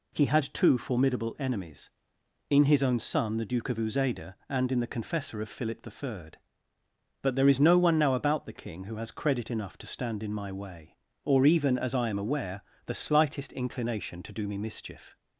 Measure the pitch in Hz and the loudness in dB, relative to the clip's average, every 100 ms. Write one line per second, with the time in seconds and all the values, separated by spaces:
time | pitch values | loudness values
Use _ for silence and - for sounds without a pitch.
0 | _ - 131 156 147 - 170 123 - 123 | _ 0 2 2 0 2 4 4 0 2
1 | 135 120 113 - 135 113 85 73 - _ | 2 2 -4 -4 -4 -4 -6 -14 -20 _
2 | _ _ _ _ _ 143 143 143 131 120 | _ _ _ _ _ 4 6 4 4 0
3 | - 156 110 110 110 123 - 113 110 117 | 0 0 0 -2 0 -2 0 -2 0 0
4 | 135 95 85 - _ 135 127 127 120 123 | 0 -2 -8 -14 _ -2 0 0 -2 -4
5 | - 165 - 107 107 - 113 113 117 - | -4 -4 -4 -6 -6 -4 -4 -4 -10 -8
6 | 139 101 78 - _ _ _ _ _ _ | -8 -6 -12 -18 _ _ _ _ _ _
7 | _ _ 135 127 139 127 151 180 175 160 | _ _ 0 4 4 6 6 6 6 4
8 | 147 127 143 151 - - 101 85 95 110 | 2 2 0 -2 -6 -12 -10 -10 -8 -6
9 | 113 - 151 123 113 113 98 - - - | -8 -2 0 0 -2 -4 -4 -8 -10 -6
10 | 123 107 107 107 101 95 98 87 78 _ | -4 -4 -4 -4 -4 -8 -8 -12 -16 _
11 | _ _ - 135 139 170 139 127 123 127 | _ _ 2 6 6 6 2 0 0 0
12 | 117 101 104 143 95 98 _ _ - 120 | 0 0 -2 -2 -4 -8 _ _ -8 -6
13 | - 151 151 - 135 139 123 - 120 107 | 2 2 2 -2 -8 -6 -4 -4 -4 -4
14 | - 87 - 107 101 101 110 - - - | -6 -10 -8 -6 -4 -4 -4 -8 -12 -14
15 | - _ _ | -18 _ _